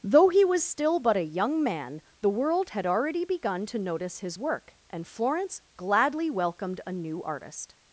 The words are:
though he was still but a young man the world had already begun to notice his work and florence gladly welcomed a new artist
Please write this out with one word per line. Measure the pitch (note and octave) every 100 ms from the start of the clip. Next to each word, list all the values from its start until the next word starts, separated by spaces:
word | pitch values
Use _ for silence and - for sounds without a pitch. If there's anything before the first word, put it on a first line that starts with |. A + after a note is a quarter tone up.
though | G3+ C#4 F#4
he | F#4
was | F#4+ F4+
still | - - D4+ E4+
but | A#3
a | G3+
young | D#3+ D#3+ A3+ D#4+
man | C#4+ E3 B2+ D3+ _ _
the | G#3
world | G3+ D4 F4 F#4+
had | G#3 F3+
already | F#3+ D4 E4
begun | F4 F4+ A3 F3+ G#3
to | A3+
notice | F#3 D#3+ F3+ -
his | F#3 F3
work | C#4+ F#3 - _ _
and | F3
florence | E3+ - A#3+ D#4+ F#4+ - _
gladly | - F3+ G#3 C#4 D#4 E4
welcomed | G3+ F3 - F#3 F#3 -
a |
new | F#3 D#3+ D#3+
artist | D#3 C#3+ - - - - _